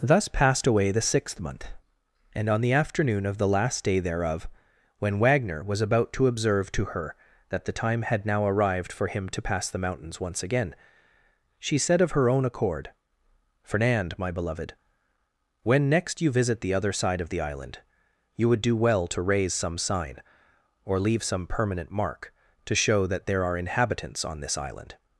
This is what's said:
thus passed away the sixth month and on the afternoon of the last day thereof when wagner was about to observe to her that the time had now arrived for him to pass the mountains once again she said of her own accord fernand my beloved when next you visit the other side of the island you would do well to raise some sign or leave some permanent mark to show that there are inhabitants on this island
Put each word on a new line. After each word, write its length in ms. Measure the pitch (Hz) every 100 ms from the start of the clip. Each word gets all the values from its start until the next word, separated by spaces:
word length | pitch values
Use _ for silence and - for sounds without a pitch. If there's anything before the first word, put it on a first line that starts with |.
thus 240 | 127 180 -
passed 380 | - 135 131
away 260 | 135 107 98
the 100 | 104
sixth 380 | - 139 - -
month 280 | 76 65 - - _ _ _ _ _
and 160 | - 107
on 120 | 107
the 120 | 120
afternoon 540 | 135 156 - 143 104 98
of 100 | 101
the 100 | 98
last 360 | 98 123 -
day 160 | - 95
thereof 500 | 87 85 82 80 - - _ _ _ _
when 220 | 104 101
wagner 440 | 120 143 113 78
was 200 | 98 101
about 320 | 104 113 117
to 140 | - 131
observe 440 | 117 110 101 92
to 140 | - 95
her 300 | 92 76 - _ _ _
that 140 | 95
the 80 | -
time 300 | - 113 117
had 220 | 113 113
now 220 | 101 104 104
arrived 460 | 98 101 92 87
for 160 | - 98
him 200 | 104 95
to 120 | -
pass 260 | - 92 -
the 100 | 95
mountains 420 | 92 78 78 -
once 240 | 90 -
again 320 | 92 123 95 - - _ _ _ _ _ _ _
she 200 | - 147
said 220 | - 175
of 120 | 175
her 180 | 147 120
own 140 | 135
accord 480 | 127 - 104 76 67 _ _ _ _ _ _ _
fernand 520 | - 104 120 113 87 -
my 100 | 90
beloved 440 | 87 85 78 80 - _ _ _ _ _ _ _ _
when 240 | 107 135 139
next 320 | 156 - -
you 100 | 160
visit 300 | 123 123 110
the 140 | 92
other 180 | 95 98
side 300 | - 98 90
of 80 | 80
the 100 | 87
island 380 | 76 69 65 - _ _ _ _ _ -
you 140 | 117
would 120 | 120
do 140 | 117 113
well 320 | 117 104 87
to 140 | -
raise 320 | 90 98 92
some 240 | - 87 85
sign 440 | - 95 73 - - _ _ _ _ _
or 160 | - 95
leave 240 | 101 113
some 220 | - 95 87
permanent 440 | - 107 90 80
mark 440 | 101 92 - - _ _ _ -
to 100 | 107
show 300 | - 107 92
that 200 | 92 -
there 200 | 95 90
are 100 | 87
inhabitants 680 | 90 - 120 - - - -
on 160 | 78
this 160 | 71 -
island 380 | 69 50 - - _